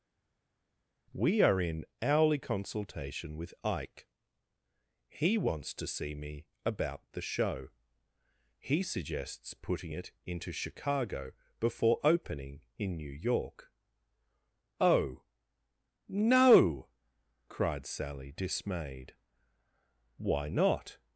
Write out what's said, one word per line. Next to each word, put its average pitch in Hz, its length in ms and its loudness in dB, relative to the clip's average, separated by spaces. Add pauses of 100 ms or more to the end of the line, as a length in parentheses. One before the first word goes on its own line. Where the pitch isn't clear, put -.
(1120)
"We 160 280 4
are 104 180 6
in 82 260 0 (180)
hourly 147 340 4
consultation 95 960 -6
with 82 280 -8
Ike." 85 440 -4 (1000)
"He 208 320 0
wants 82 340 -2
to - 140 -8
see 76 260 -6
me 73 340 -10 (200)
about 78 460 -4
the 87 80 -6
show. 76 480 -4 (880)
He 170 240 -2
suggests 73 720 -6
putting 82 380 -4
it 82 200 -8 (140)
into 87 260 -6
Chicago 82 800 -4 (300)
before 117 420 2
opening 71 600 -2 (120)
in 95 200 -2
New 73 160 -6
York." 80 580 -4 (1080)
"Oh 95 420 2 (880)
no," 202 800 6 (580)
cried 76 380 -2
Sally, 69 480 -8
dismayed. 78 840 -6 (1000)
"Why 76 320 0
not?" 131 480 0 (200)